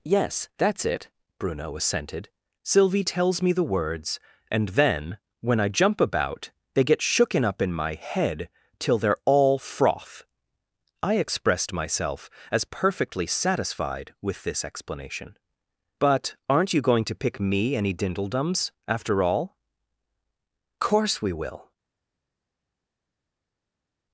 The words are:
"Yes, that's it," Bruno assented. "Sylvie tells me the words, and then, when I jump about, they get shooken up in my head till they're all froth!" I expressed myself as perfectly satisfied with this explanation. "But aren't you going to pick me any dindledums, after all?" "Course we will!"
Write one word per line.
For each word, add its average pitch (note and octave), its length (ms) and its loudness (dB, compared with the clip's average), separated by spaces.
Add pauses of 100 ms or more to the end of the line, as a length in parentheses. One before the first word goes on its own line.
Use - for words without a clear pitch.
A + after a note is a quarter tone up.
"Yes, E3 540 0
that's G3+ 280 0
it," - 240 -2 (300)
Bruno D#2 360 -4
assented. D#2+ 540 -4 (340)
"Sylvie G3 400 4
tells F3+ 380 0
me F3+ 100 4
the E3 200 0
words, E2 480 -2 (300)
and A2 200 0
then, F#2 500 0 (220)
when A#2 180 0
I G#2 100 2
jump G3 320 2
about, D2 500 -2 (220)
they C3+ 100 4
get D3+ 160 4
shooken - 460 2
up G2+ 160 0
in F#2 120 2
my D#2+ 200 -2
head E2+ 560 -4 (300)
till B2+ 180 2
they're G#2 280 2
all C#3 340 4
froth!" - 640 0 (800)
I F#3+ 120 0
expressed - 580 0
myself D#2 560 -4 (220)
as A2+ 140 0
perfectly E3 600 -2
satisfied F2+ 960 -4
with G2 220 -4
this - 200 -4
explanation. - 720 -10 (640)
"But C#3 360 2 (140)
aren't D#3+ 240 2
you D3+ 80 4
going A#2 240 4
to G2+ 100 -4
pick - 240 -4
me G2+ 360 2
any G2+ 180 0
dindledums, G2+ 800 -2 (160)
after G#2+ 360 0
all?" G2+ 340 0 (1200)
"Course G#3 420 0
we G2 120 -2
will!" D#2 380 -8 (2500)